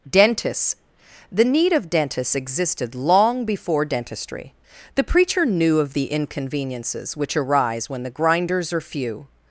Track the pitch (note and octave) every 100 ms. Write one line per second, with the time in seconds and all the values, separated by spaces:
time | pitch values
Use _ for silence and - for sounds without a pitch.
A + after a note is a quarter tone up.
0 | C#3 F#3 G#3+ A3+ C3 - - - _ _
1 | - - - F3+ A#3+ D4 F4+ D#4+ E3+ E3
2 | C#3+ - B2+ C#3+ C3 C#3 F3 - A#2+ B2
3 | C#3+ F#3+ A3 B3+ A3 G3+ - D3+ D3 B2+
4 | A#2+ - - - - _ _ - - -
5 | - F4 F4+ F#4 D4+ F3+ E3 D#3 C#3+ C#3
6 | C#3 D3+ D3 - C3+ D3 C3+ B2 A#2 A2
7 | G2+ D3+ C#3+ D#3+ C3 C#3+ A#2+ A#2 - C3
8 | B2+ C3 D#3+ E3 F3 F3+ F3 E3+ - D3
9 | B2 A2 C#3+ _ _